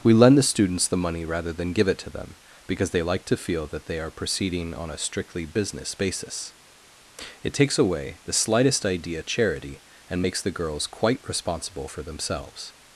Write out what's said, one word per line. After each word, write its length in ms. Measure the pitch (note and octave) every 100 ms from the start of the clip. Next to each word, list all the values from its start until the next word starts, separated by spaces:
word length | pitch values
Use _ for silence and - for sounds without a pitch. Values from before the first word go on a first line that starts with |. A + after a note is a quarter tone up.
"We 100 | A#2
lend 240 | A2+ B2 C#3+
the 60 |
students 440 | - - G2 F2+ -
the 100 | F#2
money 280 | F2 E2
rather 280 | D#2+ E2 E2+
than 200 | E2 F2
give 140 | F2 F#2+
it 120 | F2+
to 100 | -
them, 280 | - - - - -
because 260 | - F#2+ F#2
they 120 | F#2
like 220 | E2 F#2+
to 120 | - A#2+
feel 300 | - E2+ D#2
that 180 | D#2+
they 140 | - E2
are 100 | D#2+
proceeding 640 | - - - F#2+ F2 E2
on 160 | D#2 E2
a 80 | D2
strictly 480 | - - - F2+
business 500 | D#2 G#2+ G2 C2 -
basis. 580 | - G2 - - - - - - - - - - - - -
It 100 | -
takes 240 | - C#3 -
away 420 | A2 D#2+ C2+ -
the 80 | -
slightest 520 | - - A2 C3+ -
idea 360 | G2+ F#2 E2 D#2+
charity 600 | - - G#2+ C#2+ C#2 C2+ - - -
and 140 | F2+
makes 200 | F#2 -
the 100 | G2+
girls 360 | E2+ E2 D2+ -
quite 400 | - A2 C3 -
responsible 640 | - - E2 - - C2+
for 160 | -
themselves." 720 | D2+ D#2 - D#2+ A#1+ - - - -